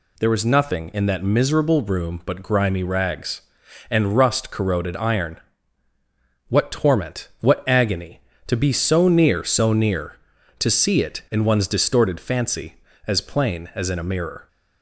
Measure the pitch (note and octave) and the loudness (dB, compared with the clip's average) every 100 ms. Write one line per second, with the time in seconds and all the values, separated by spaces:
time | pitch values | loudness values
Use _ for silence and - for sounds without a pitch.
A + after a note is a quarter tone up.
0 | _ _ A2+ A2 A2 C#3 C#3 E2 E2 G#2 | _ _ 0 2 2 2 0 -6 -4 -2
1 | G2+ F#2+ F#2+ A2 C3+ D#3 D#3 D#3+ G2 F#2 | 0 0 0 2 2 0 2 0 0 -2
2 | E2+ E2+ - F#2 F#2+ G#2 G2 F#2+ F2+ F#2+ | -2 -6 -8 -10 -2 0 2 0 -2 -2
3 | F#2 D#2 - - _ _ _ - - A2 | -2 -4 -10 -12 _ _ _ -20 -4 0
4 | G2+ G#2+ B2+ - - - F#2+ F2+ F2 F2 | 2 4 2 2 -10 -4 -2 0 -2 -4
5 | A2+ G#2+ E2 E2 _ _ _ _ _ _ | -2 -2 -4 -8 _ _ _ _ _ _
6 | _ _ _ _ _ B2+ - - D3+ A#2+ | _ _ _ _ _ 0 0 0 2 2
7 | D#2+ - - _ A2+ - - B2+ A#2 F2 | 0 -12 -18 _ 2 2 2 2 2 -2
8 | E2+ - _ _ - A#2 C#3+ B2 - D#3+ | -6 -18 _ _ -4 0 0 0 2 4
9 | F3+ E3 D#3+ F2 - - A2+ A2 G#2+ F2 | 6 6 4 2 -2 0 2 2 2 0
10 | D2+ - _ _ _ _ A#2 - - F3+ | -6 -16 _ _ _ _ -2 0 2 0
11 | D#2 - - G#2+ A2 G#2+ F#2+ G2+ - B2 | 0 -8 -4 0 2 2 0 -2 0 2
12 | G#2 E2+ - B2+ A#2 - D#2 _ _ _ | 2 -2 -4 -4 -4 -6 -10 _ _ _
13 | - G2 - C#3+ B2+ E2+ E2+ G2+ F2+ F2 | -4 -4 -2 -2 -2 -4 -8 -8 -4 -4
14 | E2+ F#2 E2 D2 _ _ _ _ | -4 -4 -6 -10 _ _ _ _